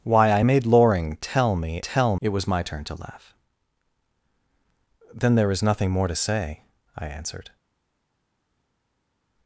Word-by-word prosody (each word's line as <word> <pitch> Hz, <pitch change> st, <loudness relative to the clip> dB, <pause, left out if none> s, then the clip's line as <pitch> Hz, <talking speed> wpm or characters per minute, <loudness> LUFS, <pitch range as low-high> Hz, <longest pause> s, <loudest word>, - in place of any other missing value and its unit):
Why, 110 Hz, -2 st, +4 dB
I 105 Hz, +1 st, +2 dB
made 130 Hz, +1 st, +3 dB
Loring 110 Hz, -10 st, +4 dB
tell 120 Hz, -7 st, -1 dB
me 85 Hz, +1 st, -7 dB
tell" 120 Hz, +2 st, -1 dB
It 110 Hz, -, -2 dB
was 100 Hz, -3 st, -3 dB
my 90 Hz, -3 st, -1 dB
turn 80 Hz, -4 st, -10 dB
to -, -, -10 dB
laugh. -, -, -18 dB, 1.8 s
"Then 120 Hz, -1 st, +1 dB
there 105 Hz, -3 st, +2 dB
is 95 Hz, 0 st, -3 dB
nothing 105 Hz, -2 st, 0 dB
more 95 Hz, 0 st, -1 dB
to 85 Hz, -, -7 dB
say," 95 Hz, -4 st, -3 dB, 0.3 s
I -, -, -10 dB
answered. 75 Hz, +2 st, -11 dB
100 Hz, 140 wpm, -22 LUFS, 85-115 Hz, 1.8 s, Why